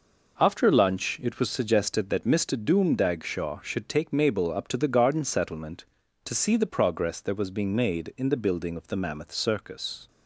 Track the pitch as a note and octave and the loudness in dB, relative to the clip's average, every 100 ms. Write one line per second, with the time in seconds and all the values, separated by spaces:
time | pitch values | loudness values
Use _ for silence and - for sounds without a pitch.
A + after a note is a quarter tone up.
0 | _ _ _ - F3+ - A3+ C3+ F#2+ F#2+ | _ _ _ 2 2 4 4 6 4 2
1 | - - B2 - A#2+ - A2 A2 G2 - | -4 -4 -6 -2 -2 -2 2 2 2 -2
2 | G2 F#2+ A2+ D3 - B2 G#2+ F#3+ F#3+ A#2 | -2 -2 2 0 0 -4 2 2 4 2
3 | F#2+ E2+ - - D#2 D2 - - - D3 | 0 0 -6 -4 -4 -6 -6 -8 -2 -4
4 | D#3+ C#3+ D3 G2 E2+ F2 - B2 C#3+ B2 | 0 0 0 2 -2 -2 -4 -2 2 4
5 | B2 D#3 C#3 - F2 D#2+ D#2 E2+ - _ | 4 2 -2 -2 -2 -6 -10 -12 -18 _
6 | _ _ - A#2 - A3+ G#3+ - G2 E2+ | _ _ -6 -2 0 2 0 2 2 2
7 | E2+ - - G2+ G2 G2+ G2 G#2+ A#2 E2 | -4 -4 -6 -4 -4 -2 -2 0 0 -2
8 | D#2+ - C3+ C3+ G2+ F2 E2+ E2+ - G2 | -6 -6 -2 0 0 -2 -4 -6 -6 -4
9 | F2 D2+ D#2 - - G#2+ - - - - | -4 -6 -10 -4 -2 -2 -6 -12 -10 -12
10 | - _ | -20 _